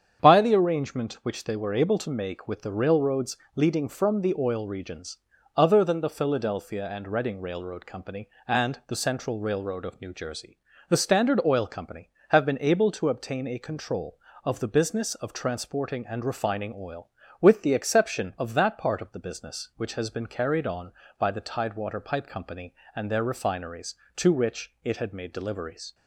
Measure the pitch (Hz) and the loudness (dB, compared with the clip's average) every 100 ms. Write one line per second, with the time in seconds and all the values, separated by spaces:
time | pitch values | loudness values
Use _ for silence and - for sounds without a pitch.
0 | _ _ 147 185 226 208 175 160 139 131 | _ _ 10 10 8 4 4 2 -2 -4
1 | 113 - 123 - - 107 107 104 170 208 | -6 -4 -6 -6 -6 -2 0 2 2 2
2 | - 123 95 90 - 107 110 101 135 160 | 0 -4 -4 -6 -8 -6 -4 0 4 4
3 | 139 135 123 - - - 160 160 139 - | 4 0 -2 -8 -10 0 2 2 -4 0
4 | 202 214 185 151 123 113 104 98 92 82 | 0 2 0 0 0 -2 -4 -6 -8 -12
5 | - - _ _ _ - 160 208 170 165 | -14 -18 _ _ _ 2 6 6 6 0
6 | 156 - 143 139 110 101 - 101 98 104 | -2 -2 -2 0 -2 -4 -6 -8 -6 -8
7 | 98 110 123 95 90 87 90 90 - 95 | -4 -2 -2 -4 -6 -6 -8 -10 -12 -14
8 | 92 98 - _ - 123 123 139 - 120 | -10 -12 -12 _ -2 0 0 -4 -8 -4
9 | 139 127 - 110 104 98 98 92 90 - | -2 -2 -4 -4 -2 -2 -4 -6 -8 -10
10 | 92 90 82 78 - _ _ - _ 170 | -14 -10 -10 -10 -16 _ _ -20 _ 0
11 | - 196 247 262 160 127 107 - 87 - | 4 4 4 2 4 2 2 -6 -10 -14
12 | - _ _ 156 143 139 143 180 214 - | -18 _ _ 2 4 0 2 4 2 2
13 | 151 117 - 131 135 123 - 156 - 104 | -2 -2 -6 -6 -6 -6 -8 -10 -4 -4
14 | 76 _ - - 131 131 120 147 165 220 | -4 _ -20 -8 -6 -4 2 2 2 -2
15 | 214 - 117 - 127 120 - 139 135 131 | -6 -6 -8 -4 -4 -4 -6 -6 -4 -6
16 | 107 117 120 - 107 101 104 101 90 82 | -6 -4 -4 -2 -2 -2 -6 -10 -12 -12
17 | - _ - - 190 220 147 131 - 226 | -16 _ -20 6 6 6 2 0 4 2
18 | 208 - 92 - 117 113 202 - 139 104 | 2 -4 -6 -6 -2 2 0 0 -2 -2
19 | 98 92 90 82 80 - - - 113 - | -6 -10 -10 -10 -12 -12 -14 -8 -6 -4
20 | 110 120 113 - 127 160 123 87 90 _ | -4 -6 -8 -4 0 0 -2 -6 -8 _
21 | - _ 104 101 - - 113 107 104 101 | -20 _ -2 0 -6 -4 -4 -4 -6 -6
22 | - 143 143 98 - 87 90 _ - - | -4 -6 -6 -12 -10 -12 -12 _ -12 -8
23 | 104 110 117 131 113 90 85 85 - - | -2 0 -2 -2 -2 -2 -8 -12 -14 -16
24 | _ - 180 147 117 - - _ 120 110 | _ 2 2 4 0 -2 -16 _ -6 -4
25 | 110 92 90 92 98 95 82 - - _ | -4 -6 -10 -6 -6 -6 -8 -10 -18 _